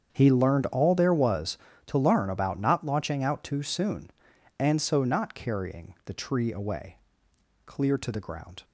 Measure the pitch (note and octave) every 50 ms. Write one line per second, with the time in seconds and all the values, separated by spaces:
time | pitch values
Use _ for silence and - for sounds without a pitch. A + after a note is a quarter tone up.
0 | _ _ _ - C#3 C#3 C3 B2 B2+ C3 C#3 C#3 C3 - - B2+ D3 E3+ F#3 F3+
1 | F3 F3+ F3 D#3 C3+ A#2 G2 D#2 D#2+ - - _ - - - _ _ - - C#3
2 | C3+ E3 A3+ F#3+ G2+ F#2+ F#2+ G2 F#2+ F#2+ F#2 F#2+ G2+ A#2+ E3 E3 - D3 C#3 D3+
3 | - - D3 C#3 C3 C3+ C#3+ - - - C#3+ C#3+ C#3+ - - - F3+ G#3 G#2 C#2+
4 | D2+ - _ _ _ _ _ _ _ _ _ - C3+ D3 D3+ D#3 - - D#3+ C#3+
5 | C3+ B2 C3+ G3 A3+ - - - - B2 A2 G2 F#2 E2+ D#2 E2 E2+ F2+ F#2 _
6 | _ - G2 - - - C#3 B2 A#2 A#2 G2+ F#2 G2+ G#2 G2 D2 - - - _
7 | _ _ _ _ _ _ _ _ _ _ _ _ _ - - - C#3 C#3 C#3 C3
8 | - - G2+ G#2+ - - D#2+ E2 D#2+ - F2+ - - _